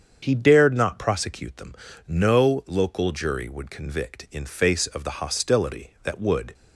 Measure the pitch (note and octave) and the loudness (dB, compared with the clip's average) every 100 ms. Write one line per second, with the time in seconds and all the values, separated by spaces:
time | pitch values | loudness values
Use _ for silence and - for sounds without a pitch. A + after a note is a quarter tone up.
0 | _ _ - B2+ B2+ D3+ D3 B2 A2 - | _ _ -2 4 8 8 8 4 0 0
1 | - G2+ - - A#1+ - - - - - | -4 -2 -6 -8 -14 -12 -18 -18 -20 -20
2 | - E2 G#2 A#2+ C3 C3+ - F2+ F#2 - | -6 0 4 6 4 2 -4 -2 -2 0
3 | F2+ D#2 D#2+ C2+ B1 C#2 C2+ - D2 D2+ | -2 -2 -4 -4 -8 -12 -12 -10 -8 -6
4 | C2 - - D2+ C#2 - F2+ F2 - E2+ | -8 -12 -14 -12 -12 0 2 2 -4 -6
5 | D2 - D#2 - - B2 D2 C2+ - _ | -10 -8 -6 -6 0 0 0 -8 -16 _
6 | - - G#2 D2 A#1 - _ | -10 -4 -2 -2 -4 -18 _